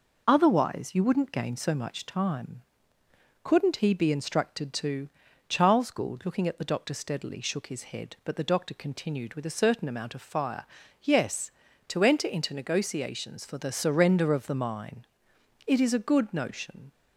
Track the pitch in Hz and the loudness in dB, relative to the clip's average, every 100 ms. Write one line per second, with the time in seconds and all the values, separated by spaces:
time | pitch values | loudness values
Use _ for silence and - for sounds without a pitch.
0 | _ _ - 285 330 175 127 - 135 185 | _ _ 2 6 6 4 2 -2 -2 0
1 | 208 262 269 - 117 120 - 147 117 - | 2 2 0 -4 -4 -4 -2 -2 -4 -10
2 | - 185 196 135 117 123 _ _ _ _ | -8 -2 -2 -4 -8 -14 _ _ _ _
3 | _ _ _ _ - 349 381 - 208 185 | _ _ _ _ 2 4 4 4 2 4
4 | 160 143 - 160 - - 143 - 147 139 | 2 2 0 -2 -2 -6 -8 -4 -4 -4
5 | 139 _ _ _ _ - 180 233 240 - | -8 _ _ _ _ 4 6 6 2 -6
6 | 123 127 185 - 170 - 156 156 - 143 | -6 -4 -6 -2 -4 -4 -4 -4 -4 -10
7 | - 143 - - - 143 - 127 - 117 | -6 -6 -6 -8 -6 -8 -8 -12 -10 -12
8 | 113 - - 151 156 180 - - 143 131 | -12 -10 -8 -4 0 0 0 -10 -8 -6
9 | - 143 117 156 156 - 220 233 147 120 | -6 -6 -6 -8 -8 2 2 2 -2 -6
10 | 117 127 - 160 135 110 - - - _ | -8 -12 -6 -4 -2 -6 -12 -20 -20 _
11 | - 285 113 - - _ _ _ - 175 | 2 2 2 -6 -10 _ _ _ -8 4
12 | 208 294 - 170 - 143 127 175 196 160 | 4 4 0 -4 -4 -6 -2 0 0 -4
13 | 123 120 - - - 139 139 - 165 147 | -6 -8 -12 -14 -10 -6 -6 -2 0 6
14 | 175 185 160 143 - 135 120 107 107 120 | 6 6 4 2 0 -4 -4 -6 -10 -14
15 | - _ _ _ _ _ - 262 254 240 | -20 _ _ _ _ _ 0 2 2 0
16 | - 294 220 165 113 - - - 135 _ | 2 2 2 -4 -6 -8 -14 -16 -20 _
17 | _ | _